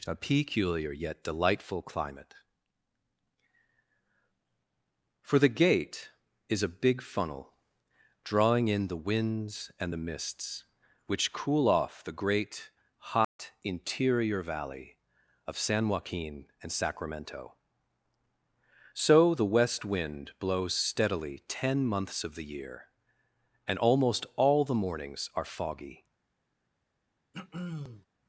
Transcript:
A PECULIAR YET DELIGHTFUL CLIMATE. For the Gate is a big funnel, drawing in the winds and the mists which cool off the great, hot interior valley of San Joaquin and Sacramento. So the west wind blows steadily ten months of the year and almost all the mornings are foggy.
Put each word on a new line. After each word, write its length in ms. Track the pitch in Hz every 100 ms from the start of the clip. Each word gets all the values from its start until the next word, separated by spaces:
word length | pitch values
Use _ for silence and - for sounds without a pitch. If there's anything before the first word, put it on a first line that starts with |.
| -
A 80 |
PECULIAR 760 | 82 - 143 143 117 92 82 78
YET 300 | 71 80 78
DELIGHTFUL 600 | - 80 87 101 - 90
CLIMATE. 500 | - - 73 69 - - _ _ _ _ _ _ _ _ _ _ _ _ _ _ _ _ _ _ _ _ _ _ _ _ _ _ _ _
For 160 | - 143
the 120 | 135
Gate 600 | 113 175 101 73 - - _ _ _ _
is 140 | 104
a 160 | 95 87
big 240 | 127 123
funnel, 500 | - - 85 69 - _ _ _ _ _ _ _
drawing 440 | - 104 110 120 113
in 200 | 101 98
the 100 | 85
winds 760 | 82 110 110 110 107 - - _
and 140 | 90
the 60 | 85
mists 680 | 82 76 - - - - _ _ _ _ -
which 280 | 98 -
cool 340 | - - 151 123
off 360 | 87 73 -
the 80 | -
great, 580 | 80 101 104 104 - - _ _ _
hot 540 | - 117 110 _ - _
interior 800 | 104 90 - - 131 123 110 101
valley 560 | 85 78 71 65 64 _ _ _ _ _ -
of 120 | -
San 300 | - 110 110
Joaquin 580 | 95 - 90 78 73 69 _
and 100 | 82
Sacramento. 840 | - 82 - 80 78 76 69 62 _ _ _ _ _ _ _ _ _ _ _ _ _ -
So 400 | - - 156 170
the 120 | 151
west 400 | 104 113 120 -
wind 480 | 104 98 78 73 69 -
blows 360 | 95 92 92
steadily 680 | - - - 107 90 76 67 -
ten 380 | - 131 135
months 380 | 127 101 95 -
of 120 | 82
the 100 | 80
year 440 | 76 71 67 62 - _ _ _ _ _ _ _ -
and 120 | 95
almost 480 | 117 135 127 110 -
all 280 | - 135 147
the 120 | 135
mornings 560 | 117 95 80 71 69 -
are 120 | -
foggy. 640 | - - 82 71 71 64 _ _ _ _ _ _ _ _ _ _ _ _ _ 180 185 175 175 160 131 107 _ _